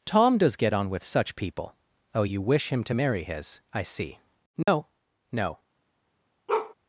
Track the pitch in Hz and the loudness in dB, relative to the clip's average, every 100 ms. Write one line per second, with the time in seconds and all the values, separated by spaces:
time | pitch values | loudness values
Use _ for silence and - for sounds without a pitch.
0 | - 208 240 240 165 - 110 101 98 95 | 2 4 6 6 4 4 2 2 0 -4
1 | - 135 107 - 90 - 87 _ _ _ | 0 0 0 -4 -6 -6 -10 _ _ _
2 | _ 117 101 98 98 143 - 127 107 120 | _ 0 0 0 2 2 2 -4 0 0
3 | 139 101 78 78 - - _ 110 92 - | 0 -2 -4 -6 -6 -10 _ -6 -6 -6
4 | 78 - _ _ _ - 160 156 - _ | -8 -10 _ _ _ -2 0 0 -2 _
5 | _ _ _ 117 92 - _ _ _ _ | _ _ _ -4 -4 -6 _ _ _ _
6 | _ _ _ _ - 440 440 - | _ _ _ _ -2 -2 -2 -18